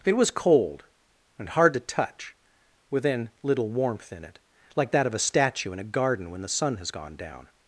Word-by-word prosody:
It 195 +3 +3
was 240 -3 +5
cold 440 0 +3 0.5
and - - -12
hard 165 0 +6
to 125 - -2
touch, 120 - -5 0.5
within 135 -4 -1
little 135 -6 0
warmth 120 -1 -3
in - - -14
it, - - -18 0.4
like - - +1
that 140 -2 +4
of 125 - -2
a 110 - -3
statue 130 -7 +2
in 90 - -10
a - - -8
garden 110 -5 -2
when 90 +1 -11
the 95 - -10
sun 140 +2 0
has 90 -2 -6
gone 75 -2 -9
down. - - -14
125 Hz, 205 wpm, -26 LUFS, 105-140 Hz, 0.5 s, hard